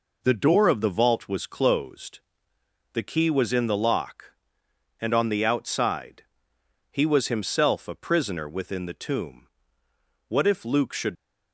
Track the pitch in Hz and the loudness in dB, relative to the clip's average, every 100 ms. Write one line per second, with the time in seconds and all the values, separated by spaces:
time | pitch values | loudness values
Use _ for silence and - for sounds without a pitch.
0 | _ _ 127 113 139 180 208 120 104 90 | _ _ 0 2 2 4 4 2 0 2
1 | 120 117 - 95 - - 131 92 67 50 | 2 2 -2 -6 -6 0 2 2 -2 -14
2 | - - _ _ _ _ _ _ _ 120 | -18 -20 _ _ _ _ _ _ _ -8
3 | - 160 165 143 110 123 117 104 113 98 | -4 -2 2 2 2 0 0 0 2 0
4 | 67 - - _ _ _ _ _ _ _ | -2 -14 -20 _ _ _ _ _ _ _
5 | 113 117 117 104 110 120 - - 120 78 | 0 0 2 0 0 0 -4 -2 -2 -2
6 | 60 - _ _ _ _ _ _ _ - | -10 -20 _ _ _ _ _ _ _ -2
7 | 151 147 - 113 98 - 147 104 - 85 | 2 2 2 -2 -2 0 2 0 -6 -12
8 | - 170 101 85 76 85 90 95 90 85 | 0 0 0 -4 -4 -6 -4 -6 -6 -8
9 | - 135 78 64 65 _ _ _ _ _ | -4 -4 -4 -12 _ _ _ _ _ _
10 | _ _ _ 120 180 196 117 143 135 - | _ _ _ 0 0 -2 0 0 0 -2
11 | 110 87 _ _ _ | -6 -6 _ _ _